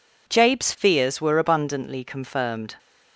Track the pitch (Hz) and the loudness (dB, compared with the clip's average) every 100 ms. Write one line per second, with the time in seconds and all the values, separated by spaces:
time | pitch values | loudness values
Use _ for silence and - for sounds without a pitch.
0 | _ _ _ 226 233 262 - - 202 156 | _ _ _ 4 4 2 -4 0 2 4
1 | 131 - 156 156 160 160 147 143 123 131 | 0 0 0 0 2 0 0 -6 -6 -10
2 | 127 139 131 135 123 113 110 - _ _ | -10 -12 -6 -4 -4 -4 -10 -14 _ _
3 | _ | _